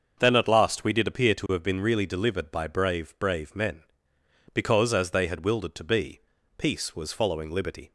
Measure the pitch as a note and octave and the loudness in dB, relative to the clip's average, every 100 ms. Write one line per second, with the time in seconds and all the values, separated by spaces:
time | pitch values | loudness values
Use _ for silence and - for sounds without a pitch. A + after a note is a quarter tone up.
0 | _ _ B2 B2 A2+ A2 G2 - G#2+ G#2+ | _ _ 4 4 6 6 6 2 0 0
1 | G2 - A#2+ G2 G2+ F2+ G2 F#2+ G#2 A2+ | 0 2 2 2 -2 -2 0 -2 0 0
2 | F#2 F#2 A#2 F#2 D#2 E2 D#2 F2+ F#2+ E2+ | -2 -2 -2 -4 -6 -8 -4 -2 0 -2
3 | D#2+ _ G2 F2 D2+ G2 G#2+ D#2+ _ _ | -6 _ -2 -2 -6 -6 -6 -6 _ _
4 | _ _ _ _ _ - - G#2+ A#2 G#2+ | _ _ _ _ _ -6 2 2 4 0
5 | F2+ F#2+ F2+ F2 F2+ A2+ F2+ - D#2+ A2 | 0 0 -2 -2 -2 -2 -4 -10 -2 -2
6 | C#2+ - _ _ _ - D#3+ G#2+ - - | -2 -12 _ _ _ -4 -4 -4 -8 -8
7 | D#2 - G#2+ D#2+ D#2 F2+ F2 - C#2 | -10 -2 -2 -2 -4 -4 -4 -10 -18